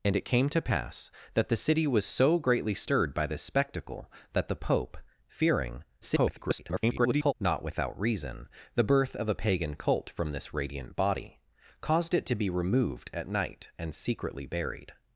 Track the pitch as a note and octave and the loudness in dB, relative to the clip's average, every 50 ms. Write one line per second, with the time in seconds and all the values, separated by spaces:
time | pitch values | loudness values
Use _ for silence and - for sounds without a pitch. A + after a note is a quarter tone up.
0 | _ G2+ F#2+ G2 - - B2 A#2+ C3 C#3+ - E3 - - A2 C#2+ A#1 A#1+ - - | _ 2 0 0 0 2 2 2 2 2 0 0 0 0 -2 0 -2 -4 -8 -8
1 | - - - - - - - A2+ A2 - B2 A2 - - D#3 D#3+ D#3+ D3 B2+ G#2+ | -8 -10 -10 -18 -20 -4 -2 -2 0 2 2 4 4 4 4 2 2 4 2 2
2 | - - - - C3 D3 E3+ E3+ - B2+ B2 A2 D#2 G#2+ G2 - - - C#3 B2 | 2 2 2 2 4 4 4 2 2 2 2 2 0 -2 -4 -4 -2 0 2 2
3 | F2+ D2 C#2 E2 D2+ C#2 D2+ C#2+ - - - C#3 C#3 - - - - - - G1+ | 2 0 0 -2 -2 -2 -2 -4 -4 -2 0 -2 -2 -2 -6 -10 -8 -8 -10 -10
4 | - - - - - _ - F#2+ - - F#2+ - - - C#3+ E2+ B1+ - - - | -12 -14 -18 -20 -20 _ -2 -2 -2 -2 -6 -4 0 0 0 0 0 -4 -10 -14
5 | - - _ _ _ _ - - D#3 E3 C#3 E2+ C2 A#1 A#1 B1 - _ _ _ | -16 -16 _ _ _ _ -4 -2 0 2 2 0 -2 -4 -6 -10 -14 _ _ _
6 | - - - - C3 - - - - E2 - - - - E2+ - - A#2 C3 B2 | 0 2 2 4 2 0 0 -4 -4 -4 -4 -4 -4 -6 -4 0 0 0 2 2
7 | B2 A#2 C3+ D3 D3 D3 B2+ _ G#2 F2+ D#2+ - - D#2 - D#2 C#2 A#1+ G#1 - | 2 4 4 2 2 0 0 _ 0 0 0 0 -4 -6 -4 -2 -4 -4 -4 -2
8 | G2 A#2 A2+ F2 D2+ C2 A1 A1 A#1 - - - - - _ - A2 G#2 C#3 C3+ | -2 -2 -2 -2 -4 -8 -8 -10 -14 -16 -18 -20 -20 -4 _ 0 4 4 4 4
9 | C3+ B2 - - A2 G#2+ G2+ - - A2 G2 F2+ E2+ D2+ D2 - - D3 C3 E2 | 4 0 -2 -4 -2 -2 0 2 2 2 2 2 0 -2 -4 -2 0 0 2 2
10 | - - - - E2 D#2 D2 C#2+ - - - D2+ C#2 C#2+ C#2 C#2 C2 A#1 - - | 0 -6 -4 -2 -2 -2 -2 -4 -4 -4 -4 -4 -4 -2 -6 -8 -8 -6 -2 0
11 | F#2+ G2+ F#2+ C2+ G#1+ - - _ _ _ _ _ - - - _ - - D#3 E3+ | 2 2 2 -2 -4 -10 -18 _ _ _ _ _ -20 -20 -20 _ -2 2 2 2
12 | E3+ - - D#3+ - - B2 G#2 G#2 F#2+ F2 F2+ F2 F2+ G#2+ C3+ A#2+ D2+ B1+ A#1+ | 2 2 0 0 0 0 0 0 0 0 2 2 2 4 4 4 2 2 -2 -6
13 | - - - E2+ C#2 C#2+ G#2 G#2 F2+ A#1+ - _ - - _ - E2+ D#2+ - - | -10 -8 -6 -6 -6 -2 -2 -2 -2 -2 -6 _ -16 -16 _ -8 -6 -4 -2 0
14 | - - A#2 - - D2+ - C#2 C#2 C2 E2+ F2 D#2+ C2 A1 - - - - _ | 0 0 0 -2 -4 -6 -6 -6 -8 -4 -4 -4 -4 -4 -6 -8 -14 -20 -20 _
15 | _ _ _ | _ _ _